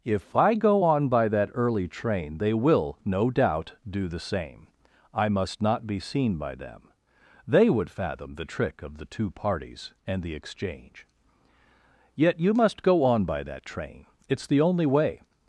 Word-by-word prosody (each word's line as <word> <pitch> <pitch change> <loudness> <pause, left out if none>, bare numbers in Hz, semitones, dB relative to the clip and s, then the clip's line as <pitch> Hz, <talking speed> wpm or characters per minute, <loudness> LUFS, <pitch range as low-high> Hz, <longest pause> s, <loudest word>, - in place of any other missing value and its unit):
"If 105 -6 -3
I 210 +3 +6
go 210 -3 +4
on 150 -5 +4
by 115 -3 +4
that 105 -1 +1
early 115 -7 0
train 85 -6 -5
they 105 +1 0
will, 110 - +2
no 105 +4 +1
doubt, 125 - 0
do 95 -1 -4
the 85 0 -8
same. - - -7 0.5
I 105 - +1
must 95 -2 -2
not 110 +1 0
be 100 -2 -4
seen 120 - -2
by 75 - -8
them. - - -17 0.5
They - - +6
would - - +1
fathom 70 0 -8
the - - -9
trick - - -4
of 75 0 -13
the 75 - -13
two 105 -3 -5
parties - - -6
and 95 -2 -4
the 85 -2 -7
exchange." 75 - -11 1.1
"Yet 165 +3 +3
you 195 +5 +3
must 225 -5 +3
go 180 -6 +5
on 115 -7 +4
by 75 -4 -4
that 70 - -13
train. - - -11 0.2
It's 135 - -3
the 145 0 +4
only 170 -1 +3
way." 145 +3 +2
110 Hz, 180 wpm, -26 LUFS, 90-145 Hz, 1.1 s, I